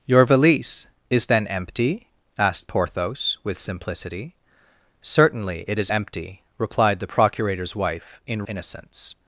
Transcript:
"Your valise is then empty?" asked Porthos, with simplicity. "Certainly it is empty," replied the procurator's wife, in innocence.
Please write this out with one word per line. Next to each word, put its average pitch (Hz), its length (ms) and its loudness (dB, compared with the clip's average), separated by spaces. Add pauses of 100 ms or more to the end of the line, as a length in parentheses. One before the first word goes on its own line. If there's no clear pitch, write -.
"Your 127 180 6
valise 135 600 2 (220)
is 123 180 2
then 110 200 2
empty?" 117 600 -4 (300)
asked 98 300 0
Porthos, 90 760 -2
with 98 140 -4
simplicity. 92 760 -2 (680)
"Certainly 107 680 0
it 104 100 -2
is 104 140 2
empty," 98 540 -4 (140)
replied 107 420 0
the 98 80 -6
procurator's 101 680 0
wife, 85 520 -6
in 107 220 -4
innocence. - 680 -4 (220)